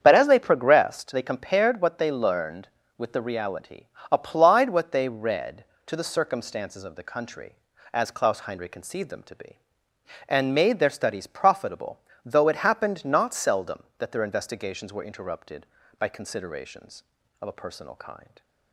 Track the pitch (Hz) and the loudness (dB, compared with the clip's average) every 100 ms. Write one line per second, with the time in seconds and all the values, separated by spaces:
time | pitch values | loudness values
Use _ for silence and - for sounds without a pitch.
0 | 147 180 285 254 - 147 135 147 - - | 10 8 6 4 4 2 6 6 6 -6
1 | - 180 160 131 - 190 226 233 175 - | -6 -6 -4 -8 -2 0 2 0 -2 0
2 | 156 135 107 90 78 85 - _ _ - | -2 0 0 0 -4 -10 -18 _ _ -12
3 | 117 131 117 113 104 87 - - _ - | -6 -6 -4 -4 -4 -8 -12 -20 _ -20
4 | - 143 - 160 165 220 262 175 165 135 | 0 0 0 6 8 8 4 0 0 -2
5 | 131 110 113 95 62 73 - _ - 160 | -2 -2 -2 -2 -6 -12 -20 _ -10 -8
6 | - - 156 120 - 110 98 98 95 82 | -4 -2 -2 -4 -6 -8 -8 -10 -14 -14
7 | - 120 117 - 57 _ _ _ - - | -12 -10 -10 -14 -18 _ _ _ -6 -4
8 | 113 - 117 107 - 92 87 - - 90 | -4 2 0 0 -8 -12 -12 -14 -12 -10
9 | 98 - - - - - _ _ _ _ | -10 -12 -16 -20 -20 -20 _ _ _ _
10 | _ - - 139 135 139 196 214 147 - | _ -20 -2 0 2 4 2 4 0 2
11 | 120 101 - - 190 185 107 85 - - | -2 -2 -14 2 4 4 -6 -8 -12 -14
12 | _ _ 123 147 151 147 196 - 208 185 | _ _ 2 4 4 4 0 2 -2 -2
13 | 139 151 233 - - 98 87 85 _ _ | 0 2 0 -2 0 0 -2 -12 _ _
14 | 117 120 104 101 - 107 101 92 101 101 | -8 -4 -4 -4 -6 -8 -8 -10 -10 -10
15 | 107 - 90 82 - 76 _ _ _ _ | -12 -12 -10 -10 -12 -18 _ _ _ _
16 | 104 - 101 107 90 71 - - - - | -6 -6 -10 -10 -8 -12 -12 -18 -20 -20
17 | _ _ _ _ 104 - 92 - 67 62 | _ _ _ _ -14 -10 -14 -12 -18 -16
18 | - - - _ _ _ _ | -16 -18 -20 _ _ _ _